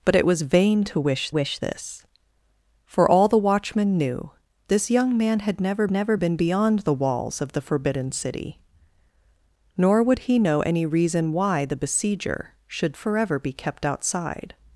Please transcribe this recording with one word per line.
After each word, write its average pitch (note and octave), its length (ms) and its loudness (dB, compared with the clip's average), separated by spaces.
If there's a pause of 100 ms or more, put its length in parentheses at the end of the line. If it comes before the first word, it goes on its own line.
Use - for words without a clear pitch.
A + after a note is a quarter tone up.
But F#3 100 4
it F3+ 100 4
was E3+ 160 2
vain G3+ 440 2
to - 140 -2
wish D3 320 -2
wish - 300 -4
this. - 440 -8 (800)
For - 240 2
all F#3+ 200 6
the A3+ 100 4
watchman G3+ 580 0
knew C3+ 340 -2 (380)
this G3+ 220 0
young B3 260 2
man A3 240 0
had G3+ 200 -4
never G3+ 300 0
never G#3 260 0
been E3+ 220 0
beyond G3 440 2
the D#3 120 0
walls C3 480 -2
of C#3 120 -6
the D3 80 -2
forbidden C3+ 500 -2
city, - 480 -8 (1160)
nor G3 260 4
would B3+ 180 4
he B3 180 2
know D#3 220 4
any E3 240 0
reason E3 480 2
why F3 320 0
the C#3 120 -4
besieger - 760 -4 (120)
should - 300 -4
forever G#3 420 -2
be C3+ 140 -4
kept - 320 -8
outside. - 680 -6 (220)